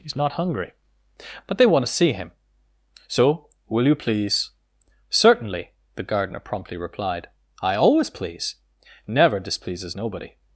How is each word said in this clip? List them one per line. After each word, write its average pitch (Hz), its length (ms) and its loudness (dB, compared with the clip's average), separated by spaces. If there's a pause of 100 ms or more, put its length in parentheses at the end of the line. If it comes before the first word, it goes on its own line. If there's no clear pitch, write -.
"He's - 140 -12
not 147 180 -2
hungry. 147 400 -4 (720)
But 196 120 -6
they 254 80 8
want 151 200 4
to - 60 -6
see 160 220 2
him. 90 180 -8 (760)
So 143 420 2 (200)
Will 117 160 0
you 147 80 6
please" 107 560 -2 (640)
"Certainly!" 113 640 2 (200)
the - 80 -10
Gardener 101 380 -4
promptly 92 360 -8
replied. 87 540 -6 (320)
"I 95 140 0
always 247 340 4
please. - 460 -8 (500)
Never 120 340 2
displeases 92 560 -8
nobody. 98 440 -8 (180)